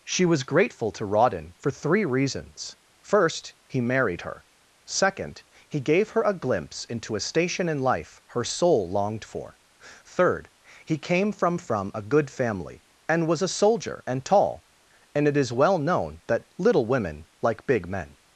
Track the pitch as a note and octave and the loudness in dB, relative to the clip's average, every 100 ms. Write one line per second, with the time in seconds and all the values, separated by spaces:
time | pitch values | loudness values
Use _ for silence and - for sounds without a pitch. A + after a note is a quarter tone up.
0 | - - F3+ D#3+ C3 D3 A#3 - A2 - | -4 0 2 2 2 2 2 -2 -6 -4
1 | G#2 G#2 B2 F#2 E2 - D3 - D3 G3 | 0 4 4 0 -10 -6 -6 -4 0 0
2 | F3 C3 C3+ F2+ D2 - - - _ _ | 0 0 -2 -4 -12 -14 -16 -16 _ _
3 | - G#3 E3 - - _ _ C3 A#2+ C3 | 0 2 4 0 -14 _ _ -4 0 0
4 | A#2 E2+ - - _ _ _ _ - - | 0 -2 -10 -14 _ _ _ _ -8 0
5 | G3 - D2+ - _ - _ D3+ C3+ E3 | 0 0 -10 -12 _ -20 _ -4 2 2
6 | G#3+ A3+ G#3 F#3 C3 G2 D2 - - A#2 | 2 0 0 -2 -2 -4 -4 -14 -10 -10
7 | - G#2+ - E3 F3 - F3 D3 C3 F#2+ | -6 -6 -2 -2 -2 -2 -4 0 0 0
8 | - - _ B2 A#2 - F3 C#3 F2 G2+ | -4 -18 _ -6 -4 0 2 4 2 -2
9 | G2+ A2 - D#2+ - - _ _ - - | -2 -4 -10 -12 -12 -20 _ _ -20 -20
10 | - - F3+ E2+ D2 _ - - - D#3+ | -8 2 2 2 -6 _ -20 -20 -6 -6
11 | - F3+ G#3 G3+ F3+ F3 - G#2+ G2 A2 | 0 0 0 0 -2 -2 -2 -4 -4 -8
12 | G#2 D3 C#3+ - A#2+ G2 C#2 B1 _ _ | 0 0 0 -4 -2 -2 -8 -14 _ _
13 | - E3 D#3+ E3 F#3 - G#3 A3+ - - | -2 0 2 0 -2 4 4 4 -4 -8
14 | - C3 - G3 G2 - _ _ _ _ | -6 -6 2 4 4 -4 _ _ _ _
15 | _ D3 D3 C#3+ B2 A#2+ D#3+ F#3 C#3+ E3 | _ 0 2 2 0 2 4 4 0 -2
16 | D#2+ D#2 - A#2 - - G3 F#3 A2 C3 | -2 -10 -2 -4 -2 0 2 2 2 0
17 | F2+ D2+ E2 _ A#2+ A2 - A#2+ F2 G2 | -2 -8 -18 _ -2 -2 0 0 0 -8
18 | D2 D2 _ | -10 -18 _